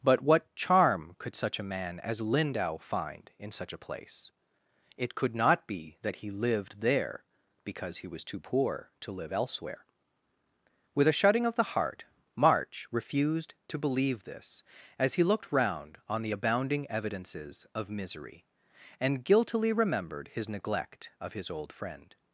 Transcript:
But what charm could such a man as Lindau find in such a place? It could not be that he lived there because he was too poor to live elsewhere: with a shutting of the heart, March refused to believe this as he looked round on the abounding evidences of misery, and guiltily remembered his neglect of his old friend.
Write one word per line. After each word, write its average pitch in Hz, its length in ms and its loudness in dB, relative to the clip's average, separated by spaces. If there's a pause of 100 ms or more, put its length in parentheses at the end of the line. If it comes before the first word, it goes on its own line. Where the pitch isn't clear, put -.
But 131 180 6
what 156 340 4
charm 107 640 4
could - 160 -8
such - 240 -2
a 101 100 -6
man 92 300 -4
as 110 220 -4
Lindau 110 560 0
find 78 600 -6
in 104 140 -10
such - 200 -8
a 85 60 -10
place? - 540 -10 (680)
It 123 180 -4
could 117 200 -2
not 127 320 4
be 80 340 -8
that 104 160 -4
he 104 140 -8
lived 104 500 -2
there 113 420 0 (400)
because 95 340 -6
he - 100 -8
was 82 160 -10
too - 160 -8
poor 120 500 -2 (120)
to - 100 -10
live 85 200 -6
elsewhere: 101 540 -4 (1080)
with 143 120 6
a 156 120 4
shutting 208 260 6
of 233 100 0
the - 220 0
heart, - 280 -2 (300)
March 120 560 4
refused 147 600 0 (140)
to - 100 -6
believe 135 460 0
this - 400 -12 (340)
as 131 160 2
he 180 100 4
looked 202 280 2
round 85 480 0 (100)
on 110 140 0
the 107 100 0
abounding 127 580 0
evidences 92 880 -6
of 104 140 -4
misery, 87 560 -8 (560)
and 135 240 0
guiltily 226 480 4
remembered 95 560 0
his 107 180 -4
neglect 104 720 -4
of 90 140 -6
his 98 160 -6
old 78 240 -8
friend. 78 420 -12 (180)